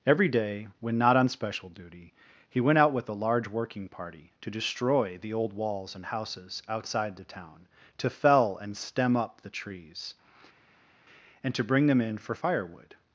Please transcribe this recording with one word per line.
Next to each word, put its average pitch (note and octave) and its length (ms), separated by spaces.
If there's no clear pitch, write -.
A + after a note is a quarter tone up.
Every D#3 240
day, G#2+ 360
when A#2 180
not A#2+ 180
on C3 120
special G#2 420
duty, F2 420
he B2+ 100
went D3 200
out D3+ 120
with B2+ 160
a G#2 160
large A2+ 240
working G#2+ 400
party E2 440
to - 80
destroy A2 720
the G#2+ 100
old A2 220
walls G2+ 400
and F#2 140
houses F#2+ 600
outside G#2+ 500
the F#2+ 60
town, E2 440
to C3 100
fell B2 500
and G#2 160
stem B2 400
up A#2 280
the G#2+ 60
trees, E2+ 680
and B2+ 100
to B2+ 100
bring C3 220
them C3 160
in A2 160
for A2 180
firewood. F#2+ 640